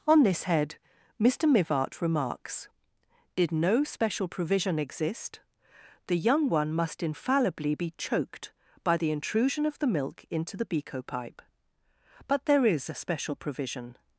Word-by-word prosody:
On 310 Hz, -1 st, +9 dB
this 190 Hz, -7 st, +2 dB
head 155 Hz, -4 st, +1 dB, 0.4 s
Mister 245 Hz, +8 st, +4 dB
Mivart 165 Hz, -, +3 dB
remarks: 155 Hz, -6 st, -2 dB, 0.7 s
"Did 175 Hz, -3 st, +2 dB
no 180 Hz, -, +3 dB
special 215 Hz, -, -1 dB
provision 180 Hz, -1 st, 0 dB
exist, 155 Hz, -, -4 dB, 0.7 s
the 175 Hz, -, +2 dB
young 270 Hz, -, +3 dB
one 155 Hz, -1 st, +1 dB
must 165 Hz, +1 st, -2 dB
infallibly 165 Hz, -, +1 dB
be 165 Hz, +2 st, -3 dB
choked -, -, -3 dB, 0.3 s
by 170 Hz, -, +4 dB
the 160 Hz, -2 st, 0 dB
intrusion 235 Hz, -, +1 dB
of 305 Hz, -1 st, -1 dB
the 295 Hz, -, 0 dB
milk 150 Hz, -, -1 dB
into 165 Hz, +4 st, -3 dB
the 230 Hz, -, -2 dB
beco 145 Hz, -6 st, -4 dB
pipe. 125 Hz, -1 st, -7 dB, 0.9 s
But 280 Hz, +2 st, 0 dB
there 285 Hz, -4 st, +6 dB
is 160 Hz, -8 st, +2 dB
a -, -, -7 dB
special 155 Hz, -3 st, -3 dB
provision. 125 Hz, -4 st, -6 dB
170 Hz, 145 wpm, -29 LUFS, 150-230 Hz, 0.9 s, On